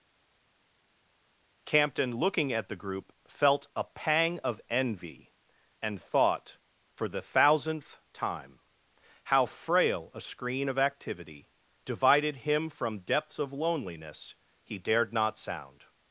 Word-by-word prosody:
Campton, 145 -5 +3
looking 160 -3 +1
at 115 -3 -2
the 105 - -6
group, 95 +1 -7
felt 140 -1 +3
a - - -1
pang 165 +3 +1
of 115 - -3
envy, 115 -9 -3 0.5
and 105 -4 -3
thought, - - +1 0.4
for - - -3
the - - -5
thousandth 155 0 +3
time, 65 -2 -6 0.6
how - - +5
frail - - +1
a - - -9
screen 130 +3 -4
of 135 0 -2
activity 90 - -2 0.3
divided 150 -1 +4
him 150 +4 0
from 115 -8 -4
depths 150 +12 -1
of 140 -2 -3
loneliness 130 - -4 0.3
he 105 - -8
dared 115 +6 +2
not 110 -1 +1
sound. - - -9
130 Hz, 120 wpm, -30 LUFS, 105-150 Hz, 0.6 s, how